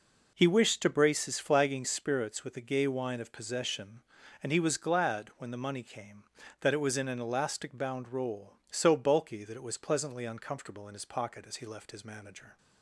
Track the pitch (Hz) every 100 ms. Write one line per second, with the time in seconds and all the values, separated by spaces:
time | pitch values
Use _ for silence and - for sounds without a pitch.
0 | _ _ _ - 175 208 220 - 170 147
1 | 151 147 - - - 143 143 135 123 -
2 | - 139 107 - 135 127 117 139 139 131
3 | 127 123 113 - 107 123 123 - 98 113
4 | _ - - - 139 165 165 139 160 175
5 | 165 107 - - 123 120 135 135 113 113
6 | 104 101 _ - - - 139 147 143 131
7 | 135 123 117 123 147 - 147 123 135 131
8 | 117 131 127 101 98 - _ - 170 147
9 | 131 156 160 107 104 117 123 - - 151
10 | 143 123 117 113 - 139 - 101 104 101
11 | - - 117 107 101 - 113 107 - 104
12 | 107 107 101 95 - - _ _